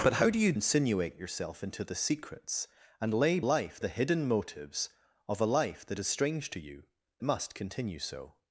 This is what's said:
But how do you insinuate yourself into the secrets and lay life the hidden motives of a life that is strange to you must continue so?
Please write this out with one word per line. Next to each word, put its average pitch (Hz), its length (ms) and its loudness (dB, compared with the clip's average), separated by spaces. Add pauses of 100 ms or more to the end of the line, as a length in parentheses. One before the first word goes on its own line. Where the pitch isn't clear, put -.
But 127 100 6
how 120 180 6
do 220 100 2
you 208 140 6
insinuate 107 640 2
yourself 85 480 -6
into 98 200 -6
the 92 120 -6
secrets - 720 -4 (320)
and 110 120 0
lay 156 300 4
life 127 360 0
the 107 100 -2
hidden 147 380 2
motives 95 640 -2 (380)
of 104 140 0
a 110 60 4
life 120 400 0
that 101 100 -4
is 101 80 -4
strange 147 460 -2
to - 80 -6
you 73 240 -12 (380)
must 135 320 -2
continue 98 460 -6
so? 67 360 -10 (160)